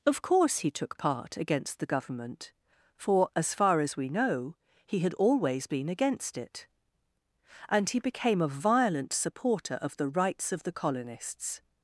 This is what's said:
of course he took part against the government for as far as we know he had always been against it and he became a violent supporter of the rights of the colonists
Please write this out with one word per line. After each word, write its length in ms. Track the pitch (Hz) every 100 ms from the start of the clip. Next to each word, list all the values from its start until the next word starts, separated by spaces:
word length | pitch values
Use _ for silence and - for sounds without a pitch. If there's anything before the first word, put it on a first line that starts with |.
of 160 | - 277
course 380 | - 370 330 -
he 120 | 151
took 260 | - - -
part 400 | 151 127 - -
against 440 | 160 147 - -
the 60 | 139
government 640 | 139 - 123 120 120 - _ _ _ _ _
for 340 | - 190 185 -
as 180 | 156
far 260 | - 202 165
as 160 | 147 -
we 120 | 131
know 480 | 175 254 135 131 - _ _ _
he 140 | 202
had 140 | 175
always 520 | - 202 277 151 131 -
been 240 | 139 147
against 480 | 180 269 254 - -
it 300 | 120 - - _ _ _ _ _ _ _ _ - -
and 220 | 208 196
he 100 | 247
became 420 | 254 - 240 190
a 60 | 156
violent 640 | 139 202 247 240 151 131
supporter 600 | - 160 - 254 208 - 131
of 200 | 143 -
the 100 | 143
rights 440 | 156 185 - -
of 120 | 175
the 80 | -
colonists 920 | - 160 127 120 113 - - - - _ _